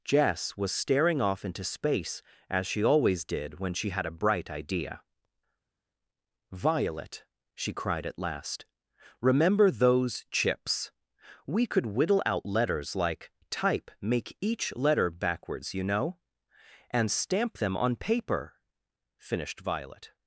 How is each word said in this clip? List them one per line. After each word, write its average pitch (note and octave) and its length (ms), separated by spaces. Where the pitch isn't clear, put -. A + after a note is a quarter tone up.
Jess C3+ 540
was G2 140
staring D3 500
off G2 240
into F#2+ 180
space, - 580
as F#2+ 160
she G#2 180
always A#2 400
did D2 360
when F#2 140
she G#2 160
had F#2 180
a E2 100
bright G2+ 320
idea. D2+ 540
"Violet," F#2+ 760
she - 180
cried E2 340
at - 120
last, D#2 460
"remember F3 500
those B2 600
chips? - 600
We G#3+ 200
could D3 200
whittle D#3+ 380
out G2 200
letters F#2+ 500
like E2+ 360
type - 400
make A#2 400
each A3 340
letter B2 360
backwards, E2+ 640
you F#2+ 80
know." G#2+ 340
"And A#2 200
stamp - 480
them F#2+ 180
on B2 200
paper!" G#2+ 580
finished - 420
Violet. D#2+ 520